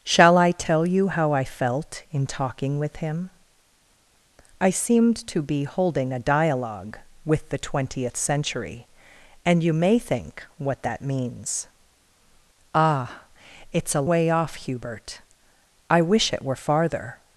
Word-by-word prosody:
Shall 175 -1 +8
I 175 0 +6
tell 165 -2 +1
you 190 +2 +2
how 160 -2 +1
I 135 -2 +2
felt 130 +3 -4
in 140 -3 -1
talking 135 +2 -4
with 150 0 -5
him? 165 +3 -6 1.3
I 190 - +4
seemed 230 +4 +4
to 175 - -2
be 145 -1 -3
holding 145 -4 -1
a 130 - -4
dialogue 125 - -1 0.3
with 155 0 -1
the 140 - -3
twentieth 130 -3 -5
century, 125 -5 -2 0.6
and 170 -1 +4
you 170 -1 +2
may 180 +9 +4
think 240 - -6
what 140 -3 -4
that - - -5
means.' 130 -3 -4 1.1
'Ah, 155 -6 +2 0.5
it's 170 +1 0
a 145 -3 0
way 165 -1 +3
off, 165 -2 0
Hubert.' 120 -4 -10 0.7
'I 165 +1 +6
wish 215 +7 +3
it - - -4
were 135 -1 -3
farther. 150 +2 -1
150 Hz, 140 wpm, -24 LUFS, 135-170 Hz, 1.3 s, Shall